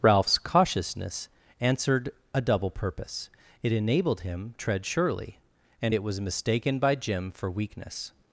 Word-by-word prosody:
Ralph's 100 -3 +8
cautiousness - - +2 0.3
answered 130 +1 +2 0.2
a 135 - +2
double 105 -6 +2
purpose; - - -6 0.3
it 120 - 0
enabled 115 - +2
him 95 +6 -7
tread 95 -6 -2
surely, - - -1 0.4
and 115 -1 +1
it 110 -2 +2
was 100 -2 -4
mistaken 115 +8 0
by 140 +1 +5
Jim 95 -7 -3
for 95 - -5
weakness. 105 +3 -6
110 Hz, 135 wpm, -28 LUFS, 95-125 Hz, 0.4 s, Ralph's